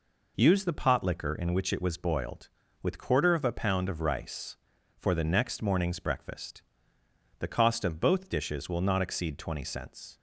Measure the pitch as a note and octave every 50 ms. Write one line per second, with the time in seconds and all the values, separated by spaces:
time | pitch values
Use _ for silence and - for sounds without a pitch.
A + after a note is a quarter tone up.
0 | _ _ _ _ _ _ _ - A2+ D3+ G3 G3 - F3+ D3+ - - C3 B2+ -
1 | G2 F#2+ E2 - - D2+ D2+ D2 E2+ F2 F2 F#2 F#2+ - - - F2+ F2+ E2 -
2 | - F2 D#2+ C#2 B1 A#1 - - - - _ _ _ _ _ _ - F2+ - -
3 | - - B2+ C3 D#3 F3+ F3 D#3 C#3+ B2 A2+ - - G#2+ F#2+ F#2 F#2 G2 F2 D#2
4 | D#2+ D2+ C#2 A#1 A1+ - - - - - - _ _ _ _ _ _ _ _ _
5 | - G2+ F2 D#2+ D#2 D#2 F2 G2+ B2+ - - - A2 G#2 F#2+ F#2 F2 F2 F2 -
6 | _ D#2+ C2+ - _ - - - - - - - _ _ _ _ _ _ _ _
7 | _ _ _ _ _ _ _ _ - - - - A2+ A2+ A2 - - F2+ D#2+ D#2+
8 | A2 C3+ F#3 F#3 F#3 - - D#2 - - D2+ C#2+ - - E2+ F2 F#2 G2 F#2+ F#2+
9 | F#2+ - - - F2+ D#2+ C#2+ - - E2 D#2 D2 C2 - - C2 B1 - - -
10 | - - - _